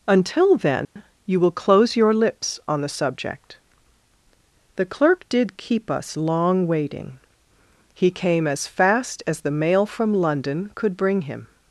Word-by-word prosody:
Until 300 - +4
then, 205 - -3 0.2
you 185 -3 0
will 180 0 +4
close 210 +6 +4
your 220 -2 +5
lips 220 0 -1
on 150 -1 -1
the 145 - -4
subject." - - -6 1.2
The 190 - -1
clerk 320 - +2
did 245 -6 0
keep 225 +2 -4
us - - -6
long 170 +4 +1
waiting. 150 -4 -4 0.7
He 180 - +2
came 170 -3 -1
as 145 0 -3
fast 205 +7 +1
as 160 -1 -3
the 145 - -3
mail 170 +7 +2
from 215 +1 -2
London 160 +1 -2
could 215 -5 -3
bring 195 0 0
him. 140 -5 -12
185 Hz, 150 wpm, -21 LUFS, 160-215 Hz, 1.2 s, your